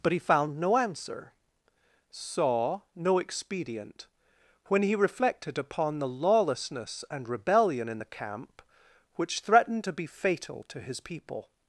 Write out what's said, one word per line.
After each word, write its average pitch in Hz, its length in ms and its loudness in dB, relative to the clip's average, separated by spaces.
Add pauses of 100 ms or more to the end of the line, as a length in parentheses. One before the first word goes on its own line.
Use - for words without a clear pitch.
But 170 100 2
he 175 80 0
found 151 400 2
no 185 180 2
answer, - 560 -6 (760)
saw 139 720 0 (140)
no 180 240 4
expedient, - 880 -8 (600)
when 196 160 4
he 202 120 4
reflected 202 640 0
upon 151 420 -2
the 139 80 -2
lawlessness 147 1040 0
and 135 160 -8
rebellion 123 640 2
in 110 100 -6
the 110 80 -8
camp, 110 560 -12 (540)
which - 240 -2
threatened 226 460 4
to 180 80 -4
be 160 140 -6
fatal - 640 -4
to - 120 -12
his 120 200 -10
people. 139 500 -12 (200)